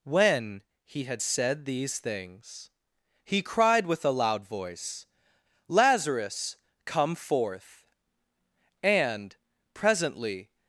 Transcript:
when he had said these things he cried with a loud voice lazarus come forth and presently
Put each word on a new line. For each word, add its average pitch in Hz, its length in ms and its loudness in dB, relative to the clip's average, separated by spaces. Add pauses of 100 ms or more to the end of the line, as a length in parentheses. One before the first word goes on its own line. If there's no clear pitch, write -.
when 139 600 2 (200)
he 143 200 -8
had 120 180 -6
said 135 460 -2
these 135 340 -4
things 98 680 -10 (560)
he 196 160 0
cried 226 440 4
with 165 200 -2
a 135 100 4
loud 110 320 0
voice 92 580 -8 (640)
lazarus 151 880 2 (320)
come 160 280 0
forth 110 720 -4 (960)
and 123 540 0 (380)
presently 120 760 -2 (160)